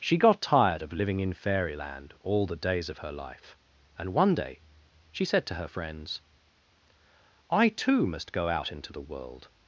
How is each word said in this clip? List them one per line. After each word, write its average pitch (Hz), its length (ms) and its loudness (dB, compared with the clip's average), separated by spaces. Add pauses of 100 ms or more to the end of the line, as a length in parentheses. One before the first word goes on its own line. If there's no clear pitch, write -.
She 170 140 2
got 208 240 6
tired 98 400 4
of 78 100 -8
living 98 280 0
in 95 120 0
Fairyland 73 920 -2
all 101 240 2
the 85 80 -4
days 90 340 -2
of 90 80 -10
her 76 140 -10
life, 69 440 -14 (440)
and 92 160 -6
one 185 180 4
day 67 240 -4 (540)
she - 120 -4
said - 220 0
to - 80 -8
her 85 140 -6
friends:" 78 560 -10 (1300)
I 214 160 6
too 220 400 2
must 80 240 -6
go 87 160 0
out 80 240 -2
into 76 220 -12
the 73 80 -10
world. 65 480 -12 (180)